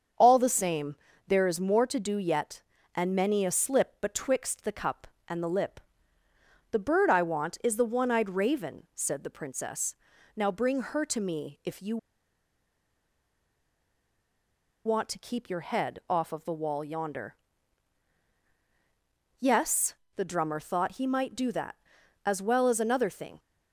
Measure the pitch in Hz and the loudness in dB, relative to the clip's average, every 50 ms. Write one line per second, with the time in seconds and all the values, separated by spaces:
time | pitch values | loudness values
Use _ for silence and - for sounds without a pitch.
0 | _ _ _ _ 226 240 254 254 247 247 - - 190 180 165 151 147 143 147 _ | _ _ _ _ 8 10 10 8 6 2 2 0 0 0 0 -2 -4 -6 -8 _
1 | _ _ _ _ _ - 196 190 190 185 165 170 185 190 202 226 247 254 - 262 | _ _ _ _ _ 2 4 4 4 2 2 0 0 2 4 4 2 2 0 -4
2 | 190 202 208 208 190 170 156 147 147 _ - - _ _ _ _ _ _ _ 170 | -2 -2 -4 -2 0 2 0 0 0 _ -12 -20 _ _ _ _ _ _ _ -2
3 | 180 185 190 190 185 202 208 208 196 180 - - - - 269 254 185 - _ _ | -2 0 2 2 2 2 2 2 2 2 2 0 0 2 2 2 2 2 _ _
4 | - 208 _ - - - - - - - - - - 214 202 - - 151 - _ | -6 -4 _ -6 0 0 0 0 0 -6 -8 -4 -6 -8 -6 -2 -4 -4 -4 _
5 | - - _ _ _ - 170 170 170 170 175 196 175 - _ - _ _ _ _ | -14 -20 _ _ _ -8 -6 -4 -2 -2 0 -2 -2 -2 _ -18 _ _ _ _
6 | _ _ _ _ _ _ _ _ _ _ _ _ _ _ - 214 196 277 320 370 | _ _ _ _ _ _ _ _ _ _ _ _ _ _ -4 -2 0 2 2 4
7 | 403 - 208 180 175 165 165 151 151 165 - - - 240 214 214 247 220 233 247 | 4 4 4 4 2 2 -2 -2 -4 -4 -6 -2 -2 -2 0 0 0 0 0 -2
8 | 254 247 233 226 220 196 180 190 196 240 311 269 180 139 113 - - _ _ - | 0 2 2 0 0 0 0 0 0 0 0 -2 -4 -10 -10 -12 -20 _ _ -6
9 | - - 151 143 - 151 - - 165 135 127 - 139 110 - - - - - _ | -4 -4 -4 -4 -6 -12 -10 -10 -12 -10 -8 -8 -8 -8 -6 -6 -6 -6 -6 _
10 | _ _ _ _ - _ _ 214 208 202 185 - 240 254 269 269 220 - - 294 | _ _ _ _ -20 _ _ -2 -2 -2 0 0 0 0 0 -2 -4 -2 -4 -4
11 | 302 302 - 240 202 185 165 151 143 143 143 _ _ 175 - - 185 202 226 226 | -2 -2 -4 -4 -2 -2 -4 -4 -6 -8 -14 _ _ -10 -10 -8 -8 -6 -6 -6
12 | _ _ _ _ _ _ _ _ _ _ _ _ _ _ _ _ _ _ _ _ | _ _ _ _ _ _ _ _ _ _ _ _ _ _ _ _ _ _ _ _
13 | _ _ _ _ _ _ _ _ _ _ _ _ _ _ _ _ _ _ _ _ | _ _ _ _ _ _ _ _ _ _ _ _ _ _ _ _ _ _ _ _
14 | _ _ _ _ _ _ _ _ _ _ _ _ _ _ _ _ _ 220 220 220 | _ _ _ _ _ _ _ _ _ _ _ _ _ _ _ _ _ 0 0 0
15 | - - - 190 - - 240 240 _ - 185 170 156 - - 214 156 127 131 - | 0 -4 -8 -12 -8 -6 -6 -6 _ -4 -6 -6 -4 -2 -2 -2 -2 -2 -6 -10
16 | _ - 185 170 160 - 165 151 _ - 165 156 156 151 147 143 156 143 160 160 | _ -2 0 0 0 -2 -6 -8 _ -6 -6 -4 -2 -4 -4 -4 -6 -6 -6 -6
17 | 160 156 139 139 107 104 - _ _ _ _ _ _ _ _ _ _ _ _ _ | -6 -6 -6 -8 -10 -12 -14 _ _ _ _ _ _ _ _ _ _ _ _ _
18 | _ _ _ _ _ _ _ _ _ _ _ _ _ _ _ _ _ _ _ _ | _ _ _ _ _ _ _ _ _ _ _ _ _ _ _ _ _ _ _ _
19 | _ _ _ _ _ _ _ _ 240 269 233 208 214 - - - - - - _ | _ _ _ _ _ _ _ _ 2 4 4 4 2 2 0 0 0 -2 -4 _
20 | _ _ _ - 196 165 175 175 160 156 151 156 - - 196 175 180 - 180 - | _ _ _ -6 -6 -2 -2 -2 -2 -2 -4 -6 -6 -4 -2 0 0 -2 -2 -4
21 | 262 262 262 262 269 - 214 - 254 247 196 165 147 - - _ _ _ _ _ | -2 -2 0 0 -2 -4 -4 -4 -4 -2 -2 -4 -6 -6 -10 _ _ _ _ _
22 | _ _ _ _ _ 202 202 185 196 208 240 254 254 254 240 214 226 226 240 262 | _ _ _ _ _ -2 -2 0 0 0 2 4 4 4 2 2 2 0 2 2
23 | 240 180 - - 156 - - - _ _ _ _ _ _ | 0 -2 -2 -8 -14 -14 -14 -20 _ _ _ _ _ _